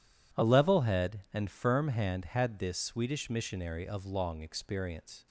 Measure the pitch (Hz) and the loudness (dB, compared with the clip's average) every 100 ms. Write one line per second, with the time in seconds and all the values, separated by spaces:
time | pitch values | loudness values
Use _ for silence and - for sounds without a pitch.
0 | _ _ _ - 113 127 151 196 117 92 | _ _ _ 2 6 6 8 4 4 2
1 | 90 104 - 107 101 - 123 127 151 113 | 2 -4 -6 -4 -4 0 0 2 0 0
2 | 98 92 - 123 123 101 92 90 - 117 | 0 -2 -4 -2 -2 -2 -4 -4 -6 -2
3 | 123 147 - 117 - 98 85 82 92 104 | -2 -4 -4 -4 -2 -4 -4 -4 -6 -8
4 | 98 98 87 80 78 - - 98 92 80 | -4 -2 -2 -4 -8 -10 -6 -4 -4 -6
5 | - - _ | -12 -20 _